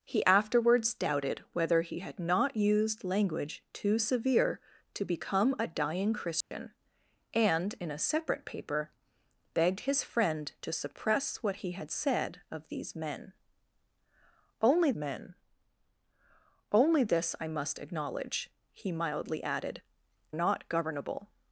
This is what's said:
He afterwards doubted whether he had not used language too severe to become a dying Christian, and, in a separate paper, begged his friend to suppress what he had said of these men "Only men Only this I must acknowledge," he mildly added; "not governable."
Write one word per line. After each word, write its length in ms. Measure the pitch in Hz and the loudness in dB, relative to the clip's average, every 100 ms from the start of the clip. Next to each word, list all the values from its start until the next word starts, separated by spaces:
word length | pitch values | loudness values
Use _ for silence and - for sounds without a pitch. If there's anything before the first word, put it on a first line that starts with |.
He 220 | - 233 | -2 2
afterwards 680 | - 196 214 240 233 240 220 | 6 4 4 4 6 4 2
doubted 500 | - 180 147 139 - - | -2 0 0 0 -4 -6
whether 280 | 175 165 165 | -2 2 2
he 180 | 170 - | 2 -6
had 200 | 185 - | -6 -6
not 360 | 170 185 269 | 0 2 2
used 480 | 214 208 208 220 214 | 2 4 4 2 -2
language 600 | 180 196 196 151 147 - _ | -2 2 2 0 -4 -8 _
too 260 | - 202 220 | -4 0 2
severe 600 | - 247 240 190 156 - - - _ | 2 0 4 4 4 -2 -12 -20 _
to 120 | - | -6
become 500 | 175 170 - 190 240 269 | -4 -4 0 2 2 2
a 100 | 208 | -4
dying 460 | 156 151 175 202 | -2 -2 0 0
Christian, 600 | 220 170 160 - - - _ _ _ _ _ _ | 0 -2 -4 -6 -8 -8 _ _ _ _ _ _
and, 420 | 226 214 165 190 - | 0 2 2 -2 -4
in 120 | 170 | -6
a 80 | 151 | -4
separate 460 | - 311 320 - | -2 -2 -2 -4
paper, 460 | - 165 - 151 151 _ _ _ _ _ _ | -4 -10 -2 -2 -4 _ _ _ _ _ _
begged 280 | 165 170 190 | 2 2 2
his 220 | - 277 | -2 -2
friend 480 | - - 185 156 147 _ | -2 0 2 0 -6 _
to 120 | - | -6
suppress 640 | - - - 220 220 - - | -6 -6 -4 0 0 -2 -4
what 200 | 208 190 | -4 -4
he 140 | 180 | -6
had 200 | 180 160 | -6 -8
said 500 | - 277 190 127 170 _ | -4 0 0 -2 -8 _
of 180 | 160 - | -12 -8
these 280 | 269 - | -8 -8
men 380 | 160 156 135 - _ _ _ _ _ _ _ _ _ _ _ _ _ | -6 -6 -6 -12 _ _ _ _ _ _ _ _ _ _ _ _ _
"Only 320 | 226 339 330 | 4 4 2
men 400 | 165 147 127 - - _ _ _ _ _ _ _ _ _ _ _ _ _ | 0 -4 -6 -10 -18 _ _ _ _ _ _ _ _ _ _ _ _ _
Only 340 | 214 311 320 | 4 6 4
this 320 | 220 170 - - | 4 0 -2 -6
I 60 | 160 | -4
must 320 | 160 147 - | -4 -4 -6
acknowledge," 720 | 160 170 147 - - - - _ _ | -6 -6 -4 -6 -6 -6 -8 _ _
he 220 | - 196 | -8 -6
mildly 500 | 165 165 147 - 160 | -2 -2 -4 -4 -4
added; 380 | - 139 - 185 _ _ _ _ _ | -2 -4 -4 -8 _ _ _ _ _
"not 380 | 156 175 202 - | 0 0 0 -2
governable." 640 | 165 160 147 - - 208 _ _ | -2 -2 -4 -6 -8 -10 _ _